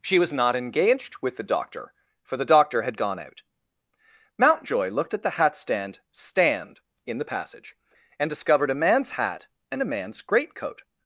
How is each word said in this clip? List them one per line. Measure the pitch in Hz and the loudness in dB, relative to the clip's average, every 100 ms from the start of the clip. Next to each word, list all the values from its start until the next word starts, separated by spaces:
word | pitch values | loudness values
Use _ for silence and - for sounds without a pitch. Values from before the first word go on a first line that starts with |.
She | - 185 | 2 2
was | 170 | 2
not | 143 123 | 2 2
engaged | 123 123 139 196 269 - - | 0 -2 0 2 2 -2 -6
with | 131 - | -6 -6
the | 104 | -2
doctor, | 90 - - - _ _ _ | -2 -2 -12 -14 _ _ _
for | _ | _
the | 127 135 | -6 6
doctor | 156 147 120 | 6 6 0
had | 120 110 | -2 -2
gone | 104 92 | -4 -4
out. | 69 - _ _ _ _ _ _ _ _ _ - | -10 -20 _ _ _ _ _ _ _ _ _ 2
Mountjoy | 269 - - 120 92 | 4 4 0 0 0
looked | 107 165 | -2 -4
at | 208 | -4
the | - - | -4 2
hat | 156 | 2
stand | - - 107 98 - _ | 2 -4 -2 -2 -10 _
stand | - - - 165 101 82 - _ _ | -10 -2 2 2 2 -6 -18 _ _
in | - 117 | -8 -6
the | - | -4
passage, | 104 - - - _ _ _ _ - | -6 -8 -14 -20 _ _ _ _ -6
and | 156 | -6
discovered | 151 - 147 139 | -4 2 2 2
a | 135 | 0
man's | 165 247 269 | 2 2 0
hat | - 107 85 - _ _ | -4 -4 -6 -16 _ _
and | 262 | -6
a | 233 | -4
man's | 110 95 - | -4 -6 -12
greatcoat. | - 220 294 - - - _ _ | 0 0 0 -8 -10 -10 _ _